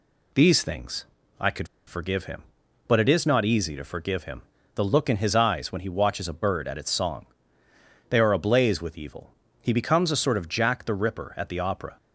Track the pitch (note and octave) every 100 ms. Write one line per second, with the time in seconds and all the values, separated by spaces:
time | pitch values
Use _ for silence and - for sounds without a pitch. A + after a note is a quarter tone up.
0 | _ _ _ - F3 D#3+ - D2+ A#1+ -
1 | - _ _ _ G2 - E2 _ - F2
2 | F2+ F#2+ - - - _ _ _ - A2+
3 | A2 D#3+ D#3 B2+ G#2 A2+ E2 C#2 C#2+ E2+
4 | D#2+ F#2 - C2+ _ _ _ - G2+ C#3
5 | D3 G#2 G#2+ A2 A2+ E2+ - F2+ F#2 F2
6 | G#2 - F2 D#2 G#2 F2 C2 C#2+ C#2+ -
7 | F2+ B1+ - _ _ _ _ _ _ _
8 | _ A#2 A2 F#2+ G#2 B2 B2 F2+ E2 D#2+
9 | D2 - - _ _ _ - A#2 - E3
10 | F3 D3+ C#3 G#2+ E2 - A#2 B2+ - G2+
11 | G#2+ - D2 - F2 F2 F2+ F#2 - -
12 | _